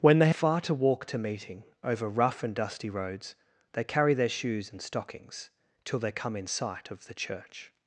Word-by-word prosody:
When 150 0 +11
they 160 0 +9
far 165 +1 +3
to 165 -2 +1
walk 130 -1 +3
to 130 - -3
meeting, 105 -3 -6 0.2
over 115 -2 -1
rough 120 +5 +2
and 115 -4 -3
dusty 110 -1 -4
roads, 95 -1 -6 0.4
they 115 - -1
carry 150 +4 +5
their 125 -4 +3
shoes 110 -4 -3
and 95 - -12
stockings - - -8 0.3
till - - -2
they - - -2
come 120 -3 -4
in 100 -2 -6
sight 95 - -4
of - - -13
the - - -13
church. - - -8
120 Hz, 200 wpm, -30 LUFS, 105-135 Hz, 0.4 s, When